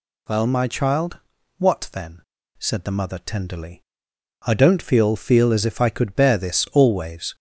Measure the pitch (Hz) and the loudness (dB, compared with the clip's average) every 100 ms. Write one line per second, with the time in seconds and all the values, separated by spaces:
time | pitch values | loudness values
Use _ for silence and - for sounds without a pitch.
0 | _ _ - 110 117 127 127 - 135 143 | _ _ -4 -2 0 0 -2 -2 -2 -2
1 | 170 - _ _ _ _ 185 - - - | -4 -10 _ _ _ _ 0 0 -8 -10
2 | 82 85 _ _ _ _ - 107 98 98 | -12 -16 _ _ _ _ -6 -6 -4 -4
3 | 95 90 - 104 90 85 82 87 _ _ | -4 -8 -8 -8 -6 -10 -12 -16 _ _
4 | _ _ _ _ - 107 139 190 - 120 | _ _ _ _ -4 4 4 4 2 2
5 | 107 110 - 120 120 110 110 - 120 - | 2 -2 2 4 4 2 -2 -2 -2 0
6 | 113 - 139 104 90 - - 131 131 98 | -2 2 2 2 -2 -6 0 4 4 2
7 | 82 82 - - | -6 -10 -12 -12